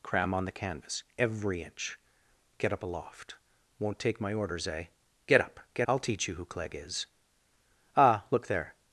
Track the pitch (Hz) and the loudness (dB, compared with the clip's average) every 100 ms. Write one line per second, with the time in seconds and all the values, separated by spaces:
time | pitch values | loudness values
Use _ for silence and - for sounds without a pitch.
0 | - 95 90 95 92 - 98 76 - - | 0 0 2 0 -2 -4 -8 -8 -8 -10
1 | - - 120 110 104 90 78 - - - | -10 -2 -2 0 -4 -4 -8 -10 -10 -10
2 | _ _ _ _ _ _ 107 101 90 85 | _ _ _ _ _ _ -2 -2 -6 -8
3 | - - - - _ _ _ _ 104 104 | -10 -18 -20 -20 _ _ _ _ -6 -2
4 | 120 - 101 110 98 85 90 80 82 _ | -2 -2 -4 -2 -4 -4 -4 -6 -10 _
5 | _ _ - 131 - - - - 120 131 | _ _ 6 6 6 -8 -10 -2 0 0
6 | - 101 - 80 87 87 82 73 76 - | 0 -4 -4 -6 -8 -8 -6 -8 -8 -8
7 | - _ _ _ _ _ _ _ _ - | -8 _ _ _ _ _ _ _ _ 6
8 | 135 107 - 123 - 92 76 - _ | 8 6 2 0 2 -4 -4 -14 _